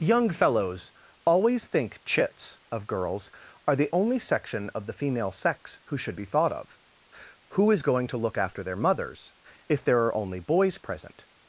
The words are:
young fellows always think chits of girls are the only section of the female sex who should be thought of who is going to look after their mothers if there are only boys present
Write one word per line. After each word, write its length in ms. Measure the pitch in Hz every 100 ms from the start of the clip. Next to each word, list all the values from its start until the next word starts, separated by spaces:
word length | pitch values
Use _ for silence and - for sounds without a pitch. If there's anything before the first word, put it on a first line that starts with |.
young 280 | 156 240 233
fellows 640 | 170 165 113 95 90 - - - _ -
always 400 | 180 226 247 -
think 340 | 170 117 -
chits 540 | - - - - - - _
of 160 | 113 104
girls 420 | 101 90 98 - - - - -
are 80 |
the 120 | 139 143
only 240 | 175 220 254
section 540 | - 135 - 107 101
of 140 | 110 104
the 60 |
female 380 | - 143 123 98
sex 480 | - 170 147 - - -
who 60 | 139
should 200 | - 90
be 80 |
thought 300 | 101 147 160
of 260 | 73 - - _ _ _ - - - _
who 200 | - 208
is 120 | 202
going 260 | 139 127 123
to 100 | 123
look 200 | 110 110
after 260 | 95 -
their 140 | 90 92
mothers 580 | 156 147 71 - - _ - - -
if 160 | 143
there 160 | - 123 117
are 100 | 107
only 240 | 98 92
boys 380 | 87 170 190 -
present 500 | - 87 - - - _